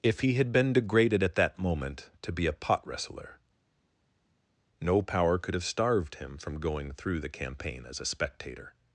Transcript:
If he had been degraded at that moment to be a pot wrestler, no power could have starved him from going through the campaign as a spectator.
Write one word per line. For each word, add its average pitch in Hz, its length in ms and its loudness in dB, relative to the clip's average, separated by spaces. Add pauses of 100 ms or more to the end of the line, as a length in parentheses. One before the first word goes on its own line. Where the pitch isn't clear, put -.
If 117 180 2
he 127 160 2
had 123 180 2
been 127 220 4
degraded 113 500 4
at 90 120 0
that 87 220 2
moment 73 540 -4 (100)
to - 100 -8
be 85 140 -2
a 78 80 2
pot - 320 -2
wrestler, - 540 -10 (1400)
no 90 180 4
power 90 380 2
could - 160 -4
have 90 100 -2
starved 110 520 0
him 69 200 -12
from 73 240 -8
going 73 320 -4
through 85 300 -4
the 71 80 -8
campaign 65 580 -10
as 65 140 -12
a 58 40 -10
spectator. - 680 -8 (220)